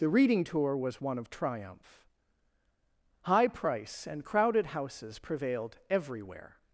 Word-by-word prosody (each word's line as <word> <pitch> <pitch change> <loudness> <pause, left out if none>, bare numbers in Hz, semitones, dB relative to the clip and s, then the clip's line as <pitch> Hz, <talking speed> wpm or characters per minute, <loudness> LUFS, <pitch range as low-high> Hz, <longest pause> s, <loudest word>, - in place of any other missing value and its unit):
The 155 - +4
reading 235 - +6
tour 145 -5 0
was 130 0 -4
one 135 -2 -3
of 115 -2 -9
triumph. 100 -8 -7 1.2
High 215 +7 +6
price - - -4
and 150 - -8
crowded 220 0 +3
houses 135 -8 -8
prevailed 125 -8 -4
everywhere. 125 - -4
140 Hz, 125 wpm, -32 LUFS, 120-190 Hz, 1.2 s, reading